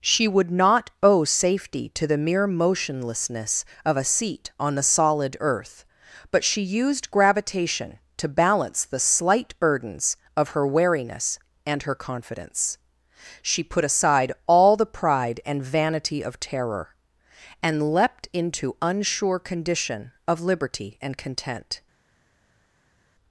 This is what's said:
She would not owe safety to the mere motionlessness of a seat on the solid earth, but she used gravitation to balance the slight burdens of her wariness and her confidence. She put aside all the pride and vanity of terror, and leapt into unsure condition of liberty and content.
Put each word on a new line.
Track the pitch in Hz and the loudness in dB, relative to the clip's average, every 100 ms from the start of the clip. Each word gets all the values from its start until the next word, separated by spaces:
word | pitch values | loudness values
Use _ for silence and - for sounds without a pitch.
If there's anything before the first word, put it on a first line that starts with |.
She | - - 220 | 0 2 4
would | 190 175 | 2 2
not | 180 190 233 - _ | 4 4 4 0 _
owe | 202 190 | 6 6
safety | 151 - 180 190 - 139 117 | 4 2 2 0 -4 -8 -8
to | - 151 | -4 0
the | 147 | 0
mere | 156 185 202 | 2 0 0
motionlessness | 170 170 185 - 135 120 113 - 117 110 - - - | 2 2 2 -2 -6 -6 -4 -4 -6 -4 -4 -6 -4
of | 156 135 | 0 0
a | |
seat | 131 - 220 - - - | 0 0 -2 -6 -12 -4
on | 143 | -2
the | 139 | 0
solid | 139 - 156 151 139 131 | 2 4 4 2 -2 -2
earth, | 147 113 107 - _ _ - - - | -2 -2 -6 -20 _ _ -20 -20 -2
but | 185 | 0
she | - 214 | 0 -2
used | 190 214 262 277 - | -2 -2 -2 -2 -2
gravitation | 202 196 202 208 190 175 - 113 101 _ | 4 4 4 -2 -4 -4 -4 -8 -14 _
to | - 156 | -8 -2
balance | 139 175 208 123 - | 2 4 2 0 -4
the | - 135 | -6 -2
slight | - - 175 220 - - | 0 2 2 2 0 0
burdens | 165 139 117 82 - - _ - | 0 0 -4 -6 -6 -6 _ -2
of | 147 | -2
her | 156 | 0
wariness | 143 147 180 160 117 104 - - _ _ | 2 2 2 0 -4 -8 -8 -8 _ _
and | - 143 | -6 -4
her | 151 | -4
confidence. | 135 - 123 - - - - - - _ _ _ _ - - | -6 -6 -8 -8 -12 -10 -6 -6 -8 _ _ _ _ -20 -12
She | - - | -6 -4
put | 160 - | -2 -2
aside | 143 - 165 143 131 - - | 0 2 4 4 2 -4 4
all | 175 196 214 | 6 6 6
the | |
pride | 214 - 165 139 120 120 | 0 0 0 2 0 -6
and | - 143 | -6 -6
vanity | 131 156 156 156 - 147 | -2 0 0 -2 -4 -6
of | 117 - | -6 -10
terror, | - 135 120 101 80 _ _ _ _ - - - | -8 -6 -4 -6 -8 _ _ _ _ -20 -20 -4
and | 165 156 151 | -2 0 0
leapt | 165 233 _ - | 2 0 _ -8
into | 180 170 - 131 - | -4 -4 -4 -6 -2
unsure | 170 196 202 - 196 185 | -2 -2 -4 -2 -2 -2
condition | - 175 165 165 - 110 117 _ - | -4 -6 -4 -4 -4 -8 -12 _ -4
of | 165 | -2
liberty | 175 180 135 - 101 - | -2 -2 -4 -6 -12 -10
and | 139 135 | -10 -8
content. | 139 127 143 113 - - _ _ _ _ _ _ _ _ _ _ _ _ _ _ _ | -10 -8 -8 -10 -10 -14 _ _ _ _ _ _ _ _ _ _ _ _ _ _ _